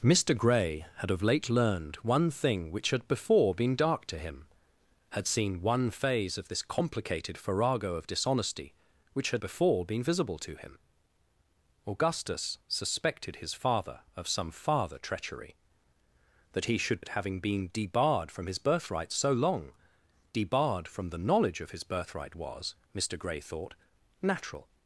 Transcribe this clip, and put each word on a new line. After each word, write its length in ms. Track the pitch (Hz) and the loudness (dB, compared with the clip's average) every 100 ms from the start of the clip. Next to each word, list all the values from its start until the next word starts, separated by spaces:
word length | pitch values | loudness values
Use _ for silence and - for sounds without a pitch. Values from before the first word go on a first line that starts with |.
Mister 300 | 123 180 - | 6 6 4
Grey 500 | 120 117 120 87 78 - - | 4 6 4 2 -2 -10 -6
had 140 | 98 | -2
of 100 | 92 | 2
late 260 | 104 143 - | 4 2 2
learned 500 | 120 117 92 76 - | 4 4 2 -4 -6
one 340 | 113 131 170 | 2 4 4
thing 400 | - 143 98 82 | 2 2 2 -2
which 180 | 95 - | -4 0
had 180 | 127 - | -2 0
before 460 | 139 - 220 107 | -4 6 6 6
been 220 | 92 123 | 4 0
dark 320 | 127 156 160 - | 4 2 2 -4
to 100 | 80 | -8
him, 300 | 82 69 78 _ _ _ _ _ _ | -8 -10 -16 _ _ _ _ _ _
had 160 | - 95 | -4 0
seen 340 | - 101 90 | 2 2 2
one 300 | 98 123 123 | 2 2 2
phase 480 | - 135 123 92 - | 0 0 2 0 -4
of 80 | - | -6
this 160 | - | -6
complicated 760 | - - 170 - - 82 - 85 | -2 -2 0 -2 -2 -4 -4 -6
farrago 560 | - 98 120 127 95 | -2 2 2 2 -2
of 140 | 85 - | -4 -4
dishonesty 680 | 90 135 131 98 - 71 _ _ _ _ | -2 2 2 0 -6 -12 _ _ _ _
which 160 | 135 - | -4 -2
had 140 | 120 | -2
before 460 | 101 - 180 104 | -4 2 4 4
been 160 | 90 110 | 0 -2
visible 380 | 123 180 135 80 | 0 0 -2 -4
to 160 | - | -8
him. 240 | 73 71 69 _ _ _ _ _ _ _ _ _ _ - | -12 -14 -18 _ _ _ _ _ _ _ _ _ _ -10
Augustus 720 | 98 160 - - 82 - - _ | 0 0 0 -6 -6 -6 -8 _
suspected 680 | - - - 160 - - | -6 -4 -2 -2 -4 -12
his 180 | - 82 | -10 -10
father 460 | - 127 113 - 62 _ | -2 0 0 -2 -14 _
of 120 | - 87 | -10 -4
some 220 | - 82 | -2 -4
farther 480 | - - 147 87 67 | -4 0 2 0 -6
treachery. 580 | - - - - 104 _ _ _ _ _ _ _ _ _ _ | -6 -6 -6 -12 -14 _ _ _ _ _ _ _ _ _ _
That 120 | 95 | -2
he 140 | 92 90 | 0 0
should 240 | - - | 2 -2
at 100 | - | -2
having 300 | 104 98 92 | -4 -2 -2
been 300 | 104 101 90 | 0 0 0
debarred 600 | 110 101 117 147 117 82 | -2 0 2 4 2 0
from 160 | - 90 | -6 -6
his 100 | 92 | 0
birthright 540 | 139 165 - 82 82 | 2 2 0 -6 -4
so 200 | - 139 | 0 2
long, 420 | 123 160 165 69 - _ _ _ _ _ | 2 2 0 -6 -18 _ _ _ _ _
debarred 560 | 113 101 131 147 95 80 | -4 0 2 2 0 -4
from 240 | - 90 | -6 -6
the 80 | 82 | -2
knowledge 420 | 101 202 117 82 | 2 4 2 -2
of 80 | 82 | -10
his 140 | 87 | -10
birthright, 520 | - 92 85 82 71 | -4 -4 -4 -8 -10
was, 420 | 85 78 64 - - _ | -8 -10 -8 -10 -12 _
Mister 240 | 101 - - | -6 -4 -4
Grey 240 | 90 76 | -6 -6
thought, 320 | - 80 - - _ _ _ _ | -8 -8 -8 -14 _ _ _ _
natural. 480 | 190 185 - 143 - _ | -2 -2 -4 -14 -16 _